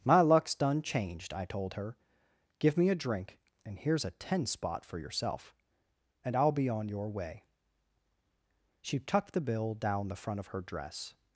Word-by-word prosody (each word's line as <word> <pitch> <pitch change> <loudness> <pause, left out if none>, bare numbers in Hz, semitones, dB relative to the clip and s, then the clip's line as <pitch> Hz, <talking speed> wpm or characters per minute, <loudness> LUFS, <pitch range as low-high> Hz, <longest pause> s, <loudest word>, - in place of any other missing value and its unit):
"My 180 - +10
luck's 160 -1 +7
done 145 +1 +2
changed," 100 - -3
I 95 - -4
told 95 0 -5
her. 105 +4 -7 0.6
"Give 155 0 +5
me 175 +2 +7
a 195 - +4
drink 115 - -4 0.3
and 105 -3 -10
here's 150 +5 +1
a - - -4
ten 185 -6 -2
spot 110 - -3
for - - -9
yourself. - - -4 0.7
And 125 0 -2
I'll 145 +4 +6
be 140 -3 +1
on 110 -2 -2
your 105 +1 -4
way." 100 -7 -7 1.4
She 140 - -2
tucked 200 - 0
the 185 - +1
bill 110 -5 -2
down 100 -2 -1
the 100 - -6
front 100 +1 -5
of 100 - -9
her 95 - -6
dress. - - -8
110 Hz, 180 wpm, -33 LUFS, 100-150 Hz, 1.4 s, My